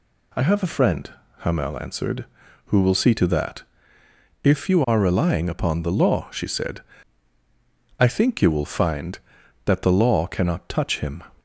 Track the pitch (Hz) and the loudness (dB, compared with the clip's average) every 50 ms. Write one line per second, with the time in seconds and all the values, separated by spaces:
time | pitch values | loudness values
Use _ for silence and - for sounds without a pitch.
0 | _ _ _ _ _ _ _ 127 131 156 202 202 - 170 - - 131 104 80 - | _ _ _ _ _ _ _ -2 2 2 2 0 0 -4 0 2 2 2 2 0
1 | - - - _ _ _ _ _ - 87 85 80 71 69 76 64 - 76 - - | -6 -14 -20 _ _ _ _ _ -2 0 0 0 -2 -4 -6 -8 -10 -10 -8 -6
2 | 98 104 110 120 120 _ _ _ - - - _ _ - 104 98 95 95 95 - | -4 -4 -4 -6 -8 _ _ _ -20 -20 -20 _ _ 0 2 4 4 4 2 4
3 | - 123 113 - 90 87 92 78 - - - - - _ _ _ _ _ _ _ | 2 2 4 4 2 0 0 -2 -2 -4 -10 -16 -20 _ _ _ _ _ _ _
4 | _ _ _ _ _ _ _ _ - 139 147 - - - 185 175 139 117 113 110 | _ _ _ _ _ _ _ _ 0 0 0 2 0 0 2 2 2 2 2 2
5 | 101 90 87 101 143 180 135 80 82 87 85 - - 85 80 85 80 85 92 113 | 4 4 2 2 2 0 0 0 -2 -4 -4 -2 -2 -2 -2 -2 -2 -2 0 0
6 | 170 202 139 85 - - - - - - - - - - - - - _ - - | 2 2 0 -2 -4 -10 -10 -8 -8 -6 -6 -6 -6 -8 -8 -12 -16 _ -20 -20
7 | - _ _ _ _ _ _ _ _ _ _ _ _ _ _ _ _ _ _ - | -20 _ _ _ _ _ _ _ _ _ _ _ _ _ _ _ _ _ _ 0
8 | 127 120 - - 220 262 - - 107 87 78 76 73 - - - 98 82 78 71 | 0 2 2 2 0 0 2 2 2 2 2 2 -4 -4 -2 0 0 0 0 -4
9 | 80 85 92 - _ _ _ - _ _ _ _ _ - 95 - - 92 90 95 | -6 -10 -10 -12 _ _ _ -20 _ _ _ _ _ -2 -2 2 2 2 4 4
10 | 113 123 107 80 82 87 - - 92 87 85 - _ _ - - 139 - - - | 4 2 2 0 0 -2 -2 -2 -2 -2 -2 -4 _ _ -4 -4 -2 -4 -4 -6
11 | - 71 69 85 - - - _ | -4 -6 -6 -10 -14 -20 -20 _